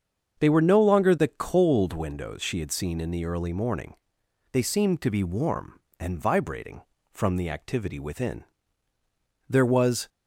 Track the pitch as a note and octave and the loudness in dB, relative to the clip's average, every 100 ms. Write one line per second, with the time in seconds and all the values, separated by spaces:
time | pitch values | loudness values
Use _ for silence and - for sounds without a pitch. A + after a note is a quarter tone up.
0 | _ _ _ _ D3+ D#3+ E3 G#3 G#3 G3+ | _ _ _ _ 2 4 6 6 6 4
1 | F#3+ F3 D#3 _ - F3+ F3 B2 F#2 E2 | 4 4 2 _ 0 4 4 4 2 -2
2 | D#2 C#2+ A1+ G#1 - F#2 D2+ - F#2 E2 | -8 -8 -10 -8 -6 -6 -6 -4 -4 -4
3 | E2 F2 E2+ F2 F2 F2+ A#2+ F2 - - | -4 -4 -2 -2 -2 -2 -2 -4 -8 -18
4 | _ _ _ _ _ C3 A#2 G#3 G#3 E3+ | _ _ _ _ _ -4 -2 0 0 0
5 | B2+ G#2 F2+ F#2+ D#3 F#2 - - _ _ | 0 -2 -2 -2 -2 -4 -8 -20 _ _
6 | F2+ E2+ G#2+ F3+ C3+ B1+ - - _ _ | -8 -2 0 0 -2 -10 -12 -16 _ _
7 | _ - G#2 F2+ F2 D2+ - B2+ F#2+ D2 | _ -2 0 0 -2 -6 -6 -6 -4 -8
8 | D2 - B2 A1 - _ _ _ _ _ | -10 -6 -6 -6 -14 _ _ _ _ _
9 | _ _ _ _ _ C3 B2 B2+ B2 A#2+ | _ _ _ _ _ 2 4 4 2 0
10 | - _ | -8 _